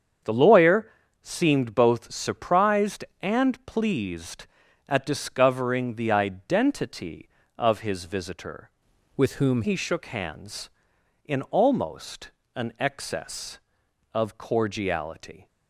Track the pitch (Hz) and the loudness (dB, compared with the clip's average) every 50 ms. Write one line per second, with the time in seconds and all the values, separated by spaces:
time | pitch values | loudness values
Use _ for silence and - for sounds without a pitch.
0 | _ _ _ _ _ - 110 120 143 196 226 185 165 165 185 220 214 - _ _ | _ _ _ _ _ -4 2 6 8 8 10 10 8 6 4 2 -2 -6 _ _
1 | _ _ _ _ _ - - - 180 156 143 135 127 113 101 127 123 117 120 117 | _ _ _ _ _ -14 -4 0 2 4 4 2 2 0 2 4 4 4 4 2
2 | - - - - - - 101 _ - - 175 180 202 214 208 208 202 202 - - | -4 -14 -14 -8 -6 -6 -6 _ -2 0 2 2 4 2 2 0 -2 -2 -4 -10
3 | - _ _ _ - 185 220 247 269 262 240 - _ - - 226 220 220 190 123 | -14 _ _ _ -6 -4 -2 0 0 0 -2 -4 _ -6 -4 -4 -2 -2 -2 -2
4 | 101 92 85 82 82 - - - - _ _ _ _ _ _ _ _ - 139 135 | -4 -6 -8 -10 -10 -14 -16 -18 -20 _ _ _ _ _ _ _ _ -2 -2 -2
5 | - - 143 - - - - - 127 135 127 131 127 123 123 127 127 123 110 113 | 0 -2 -6 -6 -6 -8 2 4 4 4 4 2 -2 -2 -2 -2 -2 -4 -6 -4
6 | 117 113 107 104 101 101 92 92 _ - 165 202 254 285 - - 131 - - - | 0 2 2 2 2 0 -4 -10 _ -2 0 0 2 0 -2 -2 -8 -8 -8 -12
7 | 98 85 78 82 - _ _ _ _ _ _ - 120 113 110 - 110 107 98 90 | -10 -10 -12 -14 -18 _ _ _ _ _ _ 2 2 2 2 2 -2 -4 -4 -4
8 | 92 82 101 95 87 95 85 - - 85 76 - - _ _ _ _ _ _ _ | -6 -6 -6 -6 -6 -6 -10 -10 -12 -14 -14 -14 -18 _ _ _ _ _ _ _
9 | _ _ _ - 135 - - - 143 135 127 120 101 147 196 170 - - 180 165 | _ _ _ 0 0 0 2 0 0 2 2 0 0 -2 -2 -2 -2 -4 -4 -4
10 | - - - 107 92 80 78 87 92 98 - - - - _ _ _ _ _ _ | -4 -8 -8 -6 -6 -6 -8 -12 -16 -14 -14 -14 -14 -16 _ _ _ _ _ _
11 | _ _ _ _ _ - 147 131 135 _ - 170 220 277 262 165 92 80 - - | _ _ _ _ _ -6 -6 -6 -4 _ 2 2 4 4 2 2 -2 -4 -6 -14
12 | - - - - - - _ _ _ _ _ 127 117 117 - - 127 139 _ - | -16 -16 -16 -18 -18 -20 _ _ _ _ _ -6 -6 -6 -4 -4 -4 -4 _ -6
13 | - - - 80 - - - - - - - - _ _ _ _ _ _ _ _ | -10 -8 -8 -8 -8 -10 -14 -14 -12 -14 -16 -18 _ _ _ _ _ _ _ _
14 | _ _ - 113 113 104 - - - - 120 113 113 107 98 110 101 92 87 80 | _ _ -2 -2 -2 -2 -4 -16 -6 -2 0 0 0 0 -2 -4 -2 -2 -2 -2
15 | 76 80 82 - - - 82 95 101 _ _ _ _ | -4 -8 -12 -14 -18 -20 -20 -20 _ _ _ _ _